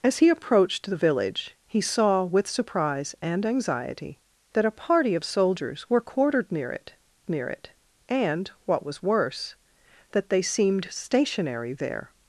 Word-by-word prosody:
As 255 +1 +3
he 325 +1 +8
approached 210 - +3
the 190 - -1
village 160 -5 0
he 220 - 0
saw, 200 -3 +3
with 190 +2 +2
surprise 145 - -2
and 175 +5 -2
anxiety, 240 +2 -3 0.3
that 220 -1 +3
a 220 - +3
party 325 - +2
of 165 - -2
soldiers 185 -6 -1
were 240 -1 +4
quartered 265 +1 +1
near - - -3
it - - -11 0.4
near - - -3
it, - - -10 0.4
and, 195 - -1
what - - 0
was 145 +3 -9
worse, 215 +4 0 0.6
that 200 -1 -1
they 190 -2 +3
seemed 195 -1 +1
stationary 155 - -1
there. 135 - -6
200 Hz, 150 wpm, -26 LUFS, 175-240 Hz, 0.6 s, he